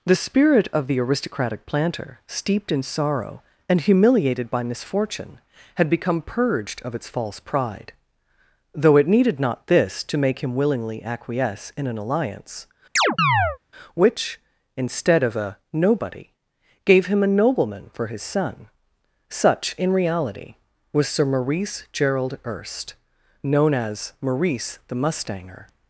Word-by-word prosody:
The 185 0 +5
spirit 270 0 +4
of 150 -4 0
the 140 -3 0
aristocratic 125 -3 -2
planter 150 -4 -3
steeped 205 -1 -2
in 145 -4 +1
sorrow, 145 0 -3 0.3
and 180 -2 +4
humiliated 185 - +4
by 120 0 -2
misfortune 195 - -5 0.4
had 175 -4 +2
become 170 -1 0
purged 230 - -2
of 120 -1 -8
its 115 - -9
false 110 -5 -6
pride; - - -5 0.8
though 150 -1 +6
it 145 +1 +6
needed 225 - +4
not 125 -4 -3
this 175 -1 +3
to 155 - -3
make 135 -2 +1
him 125 -4 -4
willingly 125 -6 -1
acquiesce 120 -1 -5
in 145 - -4
an 120 -4 -5
alliance, 105 - -5 1.3
which, - - +2 0.4
instead 130 +5 +2
of 120 -2 -1
a 105 -2 -5
"nobody," 185 +8 0 0.5
gave 190 -1 +7
him 200 0 +2
a 195 0 +3
nobleman 205 - +2
for 115 - -5
his 110 -2 -10
son. - - -4 0.6
Such, - - +2
in 185 0 0
reality, 165 - -1 0.4
was 150 -1 +2
Sir 150 - +1
Maurice 140 +10 -2
Gerald 135 -1 -1
erst 110 -7 -8 0.5
known 145 +1 +3
as 110 -5 -4
Maurice 135 0 -2
the - - -9
mustanger! 110 - -5
140 Hz, 135 wpm, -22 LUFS, 120-180 Hz, 1.3 s, gave